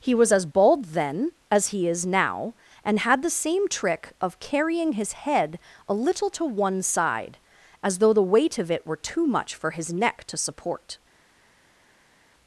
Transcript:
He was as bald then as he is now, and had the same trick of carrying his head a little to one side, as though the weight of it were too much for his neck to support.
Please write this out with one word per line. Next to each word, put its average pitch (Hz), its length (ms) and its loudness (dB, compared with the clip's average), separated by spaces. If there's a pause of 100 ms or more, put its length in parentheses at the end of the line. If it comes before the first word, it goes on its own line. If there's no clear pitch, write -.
He 254 140 2
was 226 160 6
as 190 160 4
bald 220 380 4
then 160 440 -2 (220)
as 208 160 4
he 185 200 -2
is 170 200 -2
now, 170 480 -2 (280)
and 208 160 0
had 262 240 2
the 330 80 -2
same 370 380 -2
trick - 540 -4
of 180 180 -6
carrying 320 540 -2
his 202 180 -4
head 180 480 -2 (300)
a 202 40 0
little 349 360 0
to - 160 -4
one 190 360 -2
side, 147 560 -2 (460)
as 190 140 -2
though 220 160 6
the 202 100 4
weight 226 340 2
of 175 140 -4
it - 140 -2
were 160 100 -4
too - 300 -4
much 220 280 -2
for - 180 -6
his 165 200 -8
neck 190 360 -2
to 160 100 -10
support. - 600 -8 (1500)